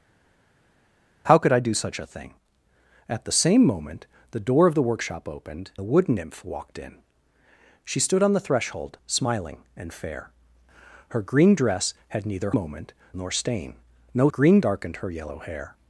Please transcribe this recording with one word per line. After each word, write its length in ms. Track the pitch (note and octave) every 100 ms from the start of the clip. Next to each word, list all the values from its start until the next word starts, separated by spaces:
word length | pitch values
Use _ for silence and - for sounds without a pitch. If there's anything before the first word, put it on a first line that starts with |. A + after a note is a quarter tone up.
| _ _ _ _ _ _ _ _ _ _ _ _ -
How 100 | D#3+
could 140 | D#3
I 60 | B2+
do 160 | A#2
such 240 | G#2+ G2 -
a 80 | D2+
thing?" 280 | - C2 _ _ _ _ _ _ _ -
At 160 | A2+
the 80 | -
same 320 | - D#3+ A#3
moment 420 | G3 F#2 D2+ D#2+ - _ _
the 80 | A#2
door 300 | G2+ C3 F3+
of 80 | D3+
the 60 |
workshop 460 | A#2+ A2+ - E2+ -
opened 440 | D2 - D#2 F#2+ -
the 80 | G2
wood 240 | D3+ F#3
nymph 340 | G#2+ D#2+ -
walked 360 | F2+ D2 - -
in. 240 | C#2 - _ _ _ _ _ _ _ _
She 160 | - C#3
stood 240 | - F#3+
on 100 | F3
the 60 | G3
threshold, 580 | - B2+ - E2+ C#2+ -
smiling 600 | - - B2 A2+ E2 - _
and 180 | - E2+
fair. 380 | - E2 C2+ - _ _ _ _ - - - _
Her 120 | A#2
green 340 | F#2+ C3 F#3
dress 380 | G3+ B2 F#2 - - _
had 160 | A2+
neither 260 | G#2+ F#2+ G2+
moment 420 | A2 E2 D2 D#2 _ _ F2+
nor 160 | F#2
stain, 420 | - - A2+ C#2 - _ _ _
no 160 | B2 C#3+
green 340 | - D3 G3+
darkened 360 | B2 G2 F2 E2
her 140 | G2+
yellow 260 | E2 D2+ C#2+
hair. 380 | - D2+ C#2+ _